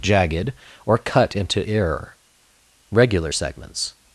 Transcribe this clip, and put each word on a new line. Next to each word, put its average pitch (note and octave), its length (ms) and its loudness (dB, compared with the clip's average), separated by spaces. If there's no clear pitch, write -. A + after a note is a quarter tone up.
Jagged, F#2 520 0
or A2 120 4
cut - 380 0
into G2 320 -2
error. G2 500 -2
regular G2 440 2
segments. - 640 -8